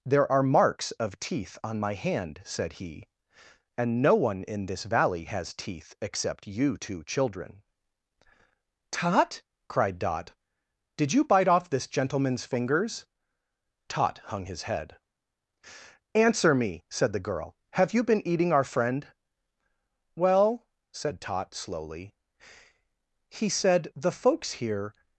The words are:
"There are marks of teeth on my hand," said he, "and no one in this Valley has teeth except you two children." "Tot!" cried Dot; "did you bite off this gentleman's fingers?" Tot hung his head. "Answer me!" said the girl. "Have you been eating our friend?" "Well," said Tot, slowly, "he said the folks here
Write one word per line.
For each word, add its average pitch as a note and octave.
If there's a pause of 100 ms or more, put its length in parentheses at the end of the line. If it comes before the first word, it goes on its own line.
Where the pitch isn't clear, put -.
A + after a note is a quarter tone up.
"There C#3
are C3+
marks C3+
of G#2+
teeth -
on A2
my G#2
hand," G2
said E2+
he, F2 (720)
"and A#2+
no D#3+
one G#2+
in G#2
this F#2
Valley G#2
has F2
teeth -
except -
you A2
two F2
children." G2 (1300)
"Tot!" G3 (240)
cried G2
Dot; F2 (680)
"did D3
you C#4
bite F#3+
off F3+
this B2+
gentleman's C3+
fingers?" C#3 (800)
Tot -
hung G2
his F2+
head. D#2 (1200)
"Answer A3
me!" G#2+
said A#2+
the G2
girl. E2 (140)
"Have F#3
you A#3
been A3
eating E3+
our C#3
friend?" B2+ (1120)
"Well," G3 (280)
said -
Tot, F#2+
slowly, E2 (1120)
"he G#3+
said F3+
the -
folks -
here G#2 (240)